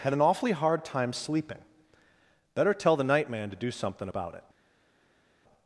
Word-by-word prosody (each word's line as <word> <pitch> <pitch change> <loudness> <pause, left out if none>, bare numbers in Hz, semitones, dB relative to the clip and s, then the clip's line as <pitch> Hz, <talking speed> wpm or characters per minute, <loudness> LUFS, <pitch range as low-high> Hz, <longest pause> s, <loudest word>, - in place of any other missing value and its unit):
Had 135 +1 0
an 140 - +1
awfully 190 - +4
hard 160 -4 +1
time 130 -6 -2
sleeping. 150 +6 -4 1.0
Better 205 - +4
tell 175 -6 +4
the 135 - +1
night 145 +1 +3
man 105 -3 -6
to - - -11
do 120 +5 -4
something 120 - -6
about - - -7
it." - - -18
150 Hz, 170 wpm, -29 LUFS, 125-160 Hz, 1.0 s, awfully